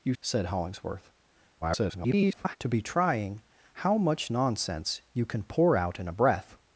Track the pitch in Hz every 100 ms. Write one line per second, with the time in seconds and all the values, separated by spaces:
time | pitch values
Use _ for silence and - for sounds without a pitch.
0 | 131 123 - 113 90 95 90 98 - -
1 | - _ _ _ _ _ 80 - 98 92
2 | 110 202 196 - - - 123 113 - 175
3 | 180 120 98 107 _ _ - - 185 220
4 | 175 - - 120 131 107 - 80 82 -
5 | _ 120 117 117 - - 170 113 87 -
6 | 90 87 127 95 - - _